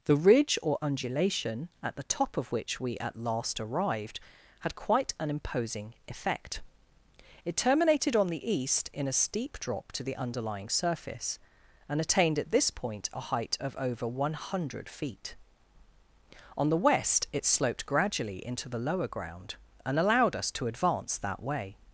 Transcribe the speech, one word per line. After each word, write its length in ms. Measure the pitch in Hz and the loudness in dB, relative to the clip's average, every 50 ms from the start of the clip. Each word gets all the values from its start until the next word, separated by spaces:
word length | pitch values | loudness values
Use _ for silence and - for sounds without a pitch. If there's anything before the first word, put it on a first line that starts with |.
| _ | _
The 100 | - 147 | 4 4
ridge 420 | 147 160 190 226 277 294 - - - - | 8 10 10 10 10 8 4 0 0 2
or 160 | 160 143 - | 0 0 0
undulation, 880 | 151 147 139 131 - 120 123 143 175 196 - - - 113 113 117 160 175 _ _ - | 0 0 0 0 -2 -2 0 2 2 2 0 0 -2 -4 -4 -4 -8 -8 _ _ -8
at 120 | 120 - | -6 -6
the 80 | - - | -6 -4
top 320 | _ - - 277 - - | _ 0 0 0 0 0
of 160 | - 127 - | -4 -2 0
which 280 | - 113 - - - - | -2 -2 -2 -4 -6 -4
we 180 | 131 123 113 | -2 -4 -2
at 180 | - - 120 - | -2 -4 -6 -4
last 440 | 113 117 117 113 117 117 - - - | -2 -2 0 0 0 -2 -2 -4 -4
arrived, 600 | 113 107 120 160 196 190 117 110 104 110 - - - - - - - - - _ | -4 -2 0 0 0 0 0 -2 -4 -8 -10 -14 -16 -16 -20 -20 -20 -20 -20 _
had 160 | - 165 - | -6 -6 -6
quite 380 | - - - 208 262 - - - - | -4 0 2 2 2 2 -2 -4 -4
an 100 | 160 147 | -2 -2
imposing 640 | 147 151 - - - 127 117 110 - 107 104 110 117 _ _ | -2 -2 -4 -2 -2 -2 -2 -2 -4 -8 -8 -10 -14 _ _
effect. 540 | - - - - 196 - - - - - - - - _ _ _ _ _ _ _ _ _ - - - - - _ | -14 -14 -4 -2 -2 -2 -2 -6 -8 -8 -8 -8 -12 _ _ _ _ _ _ _ _ _ -20 -20 -20 -20 -8 _
It 100 | 175 170 | -4 -4
terminated 600 | - - 247 277 311 339 320 311 277 - 294 233 | 2 4 4 4 6 6 6 4 4 2 2 4
on 120 | 214 196 | 4 4
the 240 | 180 170 151 - 233 | 4 0 -2 -2 0
east 380 | 208 139 127 143 - - - - - | 0 0 2 0 0 -2 -2 -4 -4
in 140 | 147 139 | -2 -2
a 60 | 135 131 | 0 2
steep 460 | - - - - 208 247 294 - - | 0 0 0 0 -4 -4 -4 -8 -8
drop 320 | - 131 110 - - - - | -4 -4 -4 -4 -6 -8 -8
to 100 | - 123 | -6 -4
the 120 | 131 131 | -4 -4
underlying 540 | - 135 123 120 123 113 110 104 98 101 113 | -4 -4 -4 -2 -2 -2 -2 -4 -4 -4 -2
surface, 680 | - - - 170 170 - - - - - - - - - - _ _ _ - - - _ - | -2 0 0 0 -2 -2 -6 -12 -10 -6 -6 -6 -8 -8 -12 _ _ _ -20 -20 -20 _ -8
and 140 | - 147 151 | -2 -2 -2
attained 380 | 160 - - 196 175 160 151 147 | 2 2 4 4 4 4 4 0
at 120 | 113 - | 0 2
this 200 | - 262 - - | 2 4 4 2
point 380 | - - - 117 107 104 - - - | -2 -4 -6 -6 -6 -4 -6 -6 -6
a 60 | 127 | -6
height 380 | 120 - 131 120 113 - - - | -4 -2 -2 -2 0 -2 -4 -4
of 160 | - 139 135 | -4 -6 -4
over 320 | - 135 127 120 113 127 | -2 -2 -2 -2 -2 -4
one 260 | 113 123 131 139 151 160 | -4 0 0 -2 -2 -2
hundred 540 | 147 - - - 185 170 131 113 - - | -4 -6 -4 -4 -2 -2 -4 -4 -8 -10
feet. 480 | - - - 156 135 98 - - - - - - _ _ _ _ _ _ - - - - - _ _ _ _ _ _ - - - - - | -10 -8 -6 -6 -6 -6 -8 -12 -14 -14 -14 -20 _ _ _ _ _ _ -20 -20 -20 -20 -20 _ _ _ _ _ _ -20 -20 -20 -10 -2
On 140 | - 143 151 | 0 2 4
the 80 | 160 | 4
west 500 | 165 208 285 277 - - - - - - - - | 6 6 4 4 4 2 0 0 0 -2 -2 -4
it 120 | 143 - | -2 0
sloped 400 | - - - 143 120 - - - | 2 2 4 2 2 0 -2 -4
gradually 600 | - 139 147 185 208 - - 123 104 95 92 - | 0 2 2 2 2 0 -2 -4 -4 -4 -6 -6
into 240 | 117 123 - - 131 | -6 -6 -6 -6 -4
the 80 | 123 | -4
lower 300 | 113 120 139 175 190 147 | -2 -2 -2 0 -2 -2
ground 480 | 113 - 107 87 82 85 90 95 107 - - - - - - - | -4 -4 -6 -6 -6 -10 -12 -12 -14 -14 -16 -16 -20 -20 -8 -4
and 120 | 131 135 | 0 2
allowed 380 | 151 175 202 226 254 247 190 - | 4 4 4 6 6 4 4 2
us 160 | 98 - - | -2 -4 -4
to 160 | - - 135 | -4 -2 -4
advance 500 | 117 113 - - 180 143 98 - - - | -4 -2 2 2 2 2 0 -2 -6 -6
that 240 | - - 101 95 - | -4 -4 -4 -4 -4
way. 340 | 104 127 147 135 101 98 101 - - - | -4 -4 -4 -4 -4 -6 -10 -16 -20 -20